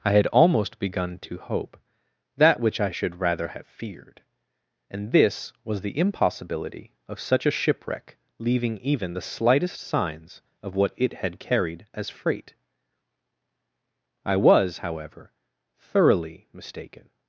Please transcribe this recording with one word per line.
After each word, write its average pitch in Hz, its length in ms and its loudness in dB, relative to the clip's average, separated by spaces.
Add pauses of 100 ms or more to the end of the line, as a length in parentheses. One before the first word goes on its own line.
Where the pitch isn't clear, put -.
I 101 100 2
had 104 140 6
almost 135 520 4
begun 90 400 -4
to - 180 -12
hope - 400 -6 (580)
that 151 240 4
which 117 200 0
I 101 100 0
should 90 300 -6
rather 85 300 0
have - 180 -14
feared, - 540 -14 (680)
and 104 220 -6
this 135 400 2 (140)
was 104 160 -2
the 104 160 -6
impossibility 90 960 -2 (140)
of 104 120 -10
such - 260 0
a 147 60 4
shipwreck - 640 -4 (220)
leaving 117 400 0
even 101 380 -2
the 87 100 -6
slightest 135 580 0
signs 82 640 -4 (180)
of 95 140 -10
what 98 220 2
it 123 160 0
had 90 260 -6
carried 90 560 -2
as 104 160 -8
freight. - 420 -6 (1700)
I 98 120 0
was, 104 440 4
however, 80 540 -10 (460)
thoroughly 92 760 2
mistaken. - 580 -16 (200)